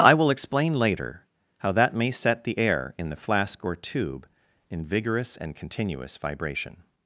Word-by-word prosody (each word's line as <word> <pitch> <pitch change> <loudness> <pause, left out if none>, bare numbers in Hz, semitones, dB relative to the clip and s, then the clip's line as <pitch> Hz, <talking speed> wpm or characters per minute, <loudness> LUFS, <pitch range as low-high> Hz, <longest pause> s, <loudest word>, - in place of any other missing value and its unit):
I - - +12
will 155 -2 +5
explain 140 +3 +1
later 115 - 0 0.3
how 95 - 0
that 120 +4 +6
may 115 +2 +1
set 115 -2 +1
the 115 -2 -3
air 90 - +2
in 85 -3 -5
the 75 - -6
flask 100 +4 0
or 90 -1 -2
tube 65 -4 -5 0.4
in 80 -2 -6
vigorous 115 +8 -1
and 80 -3 -9
continuous 75 - -5
vibration. 75 0 -5
105 Hz, 170 wpm, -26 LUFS, 80-115 Hz, 0.4 s, I